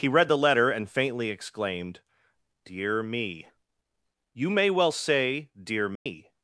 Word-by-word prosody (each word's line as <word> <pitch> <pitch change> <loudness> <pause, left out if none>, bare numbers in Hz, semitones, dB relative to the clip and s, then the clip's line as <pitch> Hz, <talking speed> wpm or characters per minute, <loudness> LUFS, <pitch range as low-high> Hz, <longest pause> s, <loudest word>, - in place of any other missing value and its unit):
He 140 - +2
read 165 +5 +5
the 150 - +4
letter, 140 -5 +5
and 105 -3 -4
faintly 125 -3 -1
exclaimed 95 -3 -6 0.6
'Dear 100 +4 -3
me!' 110 -8 -6 0.8
'You 140 +7 -3
may 200 0 +4
well 180 -4 +3
say 140 -1 0
Dear 105 +1 -2
me! 100 - -11
120 Hz, 140 wpm, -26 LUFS, 100-145 Hz, 0.8 s, read